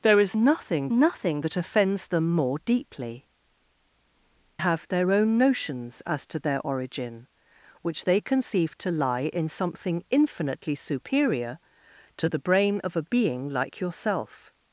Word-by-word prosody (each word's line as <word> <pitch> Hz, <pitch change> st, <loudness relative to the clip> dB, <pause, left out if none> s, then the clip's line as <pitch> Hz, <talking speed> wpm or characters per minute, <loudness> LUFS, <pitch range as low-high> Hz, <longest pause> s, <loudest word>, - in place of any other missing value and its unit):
There 210 Hz, -2 st, +7 dB
is 205 Hz, 0 st, +4 dB
nothing 220 Hz, -, +2 dB
nothing 235 Hz, -, +2 dB
that 160 Hz, 0 st, -3 dB
offends 195 Hz, +2 st, +1 dB
them 165 Hz, -2 st, +1 dB
more 150 Hz, -5 st, +1 dB
deeply. 145 Hz, -, -3 dB, 1.3 s
Have 170 Hz, -1 st, 0 dB
their 180 Hz, +1 st, +2 dB
own 215 Hz, +3 st, +4 dB
notions 150 Hz, -, +1 dB
as 145 Hz, -2 st, -2 dB
to 160 Hz, -, -5 dB
their 140 Hz, -2 st, -1 dB
origin, 130 Hz, -4 st, -6 dB, 0.5 s
which 165 Hz, -2 st, -3 dB
they 185 Hz, +3 st, +4 dB
conceive 220 Hz, -11 st, 0 dB
to 185 Hz, -, -2 dB
lie 135 Hz, -3 st, 0 dB
in 165 Hz, -2 st, -1 dB
something 175 Hz, 0 st, -3 dB
infinitely 165 Hz, -, 0 dB
superior 140 Hz, -, -1 dB, 0.6 s
to 160 Hz, -, 0 dB
the 155 Hz, -, -1 dB
brain 200 Hz, +3 st, +3 dB
of 185 Hz, -2 st, -5 dB
a 165 Hz, -, +1 dB
being 145 Hz, -, 0 dB
like 130 Hz, -1 st, -3 dB
yourself. 180 Hz, -2 st, -4 dB
170 Hz, 140 wpm, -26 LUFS, 140-200 Hz, 1.3 s, There